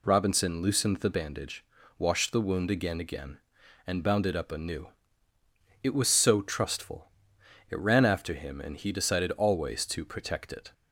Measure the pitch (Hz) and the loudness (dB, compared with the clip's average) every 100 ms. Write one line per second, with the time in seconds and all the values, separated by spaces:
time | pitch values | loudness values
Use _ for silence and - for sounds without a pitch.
0 | - 98 98 95 92 85 92 101 107 95 | 4 4 4 0 0 0 0 2 0 0
1 | 104 90 78 71 69 - _ _ - _ | 0 -2 -4 -8 -10 -14 _ _ -20 _
2 | 87 85 - 117 98 92 90 98 87 82 | 0 2 0 0 0 0 0 -2 -2 -4
3 | 85 - 71 69 _ _ - - - 92 | -6 -10 -10 -16 _ _ -20 -14 -6 -2
4 | 85 101 95 85 - 78 82 76 - _ | 2 2 2 -2 -4 -6 -6 -8 -10 _
5 | _ _ _ _ _ _ _ _ 135 135 | _ _ _ _ _ _ _ _ -2 0
6 | 123 - - 104 - - 101 - - - | 2 6 6 4 2 -2 -2 -2 -8 -14
7 | - _ _ _ - - _ - 101 123 | -14 _ _ _ -20 -20 _ -4 4 6
8 | 120 95 - 73 73 69 73 76 101 95 | 6 2 -2 -8 -8 -10 -10 -6 -4 -2
9 | - 90 90 - 107 90 71 - - - | 0 0 0 2 2 2 -2 -4 -6 -6
10 | 76 - - 78 - - - _ _ | -8 -10 -6 -8 -8 -14 -14 _ _